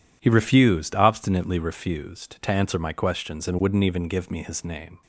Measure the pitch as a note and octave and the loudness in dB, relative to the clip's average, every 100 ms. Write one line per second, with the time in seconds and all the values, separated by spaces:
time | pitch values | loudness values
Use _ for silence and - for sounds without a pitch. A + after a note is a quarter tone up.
0 | _ _ A#2+ A2+ G#2+ C3 B2+ E2+ D2+ G2+ | _ _ 4 4 6 6 6 4 -2 2
1 | G#2 A2 - F#2 E2+ F2 E2 - F#2+ D#2 | 2 2 -2 -2 0 -4 -4 -6 -6 -6
2 | F2+ F#2 - - - G2 G2 F2+ D#2+ D#2 | -8 -16 -18 -10 -4 0 0 -2 -4 -2
3 | F#2 E2+ - D#2 E2+ F2 F#2+ G2+ G2 F2+ | -2 -2 -8 -8 -4 0 2 2 0 0
4 | E2+ F#2 F2 E2+ - E2 E2+ D2+ E2 F2 | -4 -4 -4 -8 -8 -10 -10 -10 -14 -20